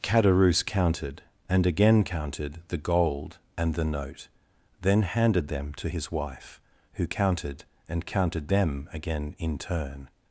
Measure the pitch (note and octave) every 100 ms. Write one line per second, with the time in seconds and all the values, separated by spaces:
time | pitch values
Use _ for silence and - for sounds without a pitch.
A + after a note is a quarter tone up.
0 | - A2+ G#2 F#2 F#2 F2 - G#2 F2 D#2+
1 | C#2+ C#2 _ _ - F#2 F2+ D#2+ G#2+ A2
2 | G2 E2 D2+ - C#2+ D#2+ - D#2 D2+ F2
3 | E2 C#2+ D#2+ - _ - E2 D#2+ D#2+ D2
4 | C#2 - - _ _ _ _ _ F#2+ G2+
5 | F#2 A#2 A2+ F#2 D2 C#2+ D2 C#2+ E2 E2
6 | - D#2+ D2 C#2 - - _ _ _ -
7 | F2 - G2 F2 D2 C#2 - _ - E2+
8 | - G#2 F2+ - D2+ G2 F2 C#2+ D2 D#2+
9 | E2 D#2 D2+ - E2 D2+ - F2 C#2 C#2
10 | C2+ _ _